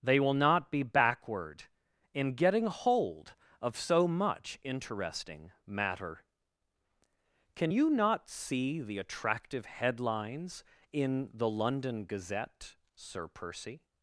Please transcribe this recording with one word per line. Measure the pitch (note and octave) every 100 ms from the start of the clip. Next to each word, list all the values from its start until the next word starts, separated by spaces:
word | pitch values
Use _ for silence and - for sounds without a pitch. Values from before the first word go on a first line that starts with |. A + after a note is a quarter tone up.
They | B2 C#3
will | C#3
not | C#3 D3 E3+ -
be | D3
backward | C3 D3 A#2 - - G2+ D#2 D#2 - _ _ _ _
in | C#3+ C3+
getting | B2 F3 G#3+
hold | A3+ E3+ B3 B3 A#2 D#2 - - _ _
of | A#2+ -
so | - E3+ F3
much | E3+ G3+ - - -
interesting | C3+ C3 - G#2 E2+ - - D2+ E2 _
matter.... | - G2+ G2+ F2+ F2+ D#2+ _ _ _ _ _ _ _ _ _ _ _ _ _
Can | - E3
you | G#3 D#4
not | C#4 G#3 A3+ -
see | - - C3 C3 D#3+
the | G#2+ G2+
attractive | F#2+ - A2+ A2 - C3
headlines | - - B2 A#2+ A#2+ A2 G#2+ C#3 F3+ - _ _ _
in | D3 C3+ C3 C3+
'The | A2 A#2
London | G#2+ A2+ C3+ C3 A2+
Gazette,' | G2 G2+ F2 G2+ B2 _ - _ _
Sir | - - F#2+ D#2+
Percy? | - F2 - G#2+ C#3+ _ _